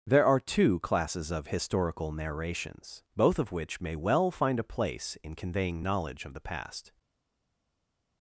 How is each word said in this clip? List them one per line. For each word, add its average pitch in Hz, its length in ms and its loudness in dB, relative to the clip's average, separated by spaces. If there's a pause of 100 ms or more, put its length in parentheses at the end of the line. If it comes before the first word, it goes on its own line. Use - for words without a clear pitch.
There 131 180 8
are 131 140 6
two 123 400 4
classes 82 500 -2
of 80 180 -4
historical 85 640 -2
narrations, 78 920 -8 (120)
both 127 220 4
of 127 140 -2
which 82 280 -6
may 82 160 -4
well 127 360 2
find 135 280 0
a 113 40 -4
place - 600 -4
in 78 120 -10
conveying 87 500 -4
knowledge 87 400 -4
of 67 100 -12
the 71 60 -12
past. - 540 -12 (1400)